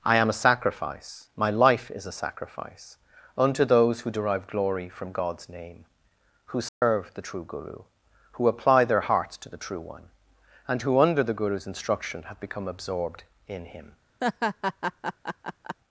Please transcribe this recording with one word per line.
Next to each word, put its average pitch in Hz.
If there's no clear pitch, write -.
I 113
am 113
a 104
sacrifice, -
my 107
life 117
is 95
a 87
sacrifice -
unto 139
those 117
who -
derive 104
glory 95
from 92
God's 87
name, 87
Who 127
serve 110
the -
true 90
Guru, -
who 120
apply 123
their 113
hearts 92
to -
the -
True 90
One, 80
and 127
who 131
under 151
the 113
Guru's 101
instruction 98
have -
become 98
absorbed 90
in 92
Him. 85